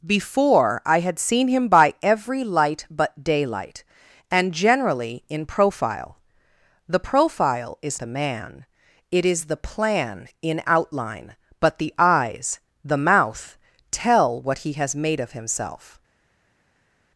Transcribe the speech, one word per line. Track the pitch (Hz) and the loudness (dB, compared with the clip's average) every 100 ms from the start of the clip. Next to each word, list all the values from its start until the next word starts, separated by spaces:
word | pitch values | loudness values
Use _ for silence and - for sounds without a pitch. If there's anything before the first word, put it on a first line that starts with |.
Before, | 165 208 - - 285 196 113 117 | -2 -2 -2 0 4 4 4 0
I | - 165 | 2 2
had | 175 170 | 2 -4
seen | - 240 262 | -2 0 2
him | 254 247 | 0 4
by | 175 151 - | 6 6 4
every | 190 220 220 262 | 0 0 0 -6
light | 226 165 147 151 - | -2 2 2 -2 -10
but | 151 156 - | -4 -4 -2
daylight, | 139 151 135 101 - - _ _ _ _ _ | 0 0 0 -6 -10 -18 _ _ _ _ _
and | 185 185 | 0 0
generally | 160 208 262 240 131 117 120 _ | 2 2 2 2 -2 -4 -10 _
in | 151 | -8
profile. | 156 - 202 - 113 95 62 - _ _ _ _ _ _ - | -6 2 2 2 -4 -4 -12 -18 _ _ _ _ _ _ -4
The | 185 | -4
profile | - 269 320 - 151 123 120 - | 0 2 2 0 0 0 -6 -10
is | 151 - | -10 -8
the | 117 | -8
man. | 131 147 113 101 135 - _ _ _ _ | -6 -4 -6 -10 -18 -20 _ _ _ _
It | 180 | 0
is | 180 170 156 | 0 -2 -4
the | 151 | -8
plan | - - 220 202 120 98 123 _ | -8 -4 -2 0 -4 -8 -18 _
in | 160 160 - | -6 -4 0
outline, | 165 - 143 110 107 107 - _ _ | 0 0 -8 -8 -10 -16 -20 _ _
but | 160 - | 0 0
the | 156 - | -8 2
eyes, | 175 165 117 - - - _ _ | 4 4 0 -6 -10 -10 _ _
the | 139 143 | -4 0
mouth, | 151 196 117 107 - _ _ _ _ | 4 4 2 -6 -18 _ _ _ _
tell | - 233 233 135 120 | -4 2 4 4 0
what | 131 135 | -4 -4
he | 156 | -6
has | 143 139 | -4 -6
made | 143 156 156 | -4 -4 -4
of | 120 | -6
himself. | 123 113 - 101 76 - _ _ _ _ _ _ _ _ _ _ _ _ | -10 -8 -6 -8 -10 -20 _ _ _ _ _ _ _ _ _ _ _ _